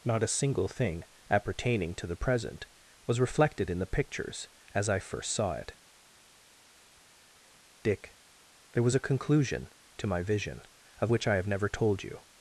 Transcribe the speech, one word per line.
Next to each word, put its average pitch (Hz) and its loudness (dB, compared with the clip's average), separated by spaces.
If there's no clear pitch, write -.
Not 113 2
a 107 2
single 139 0
thing 87 -4
appertaining 101 0
to - -8
the 85 -4
present, - -2
was 120 2
reflected 127 2
in 87 -2
the 92 0
pictures - -6
as 101 0
I 95 2
first - -6
saw 95 0
it. 57 -8
Dick, - -2
there 120 2
was 123 4
a 131 4
conclusion 135 0
to - -6
my 87 0
vision 92 -2
of 107 2
which 113 2
I 107 4
have 92 0
never 101 0
told 104 0
you." - -12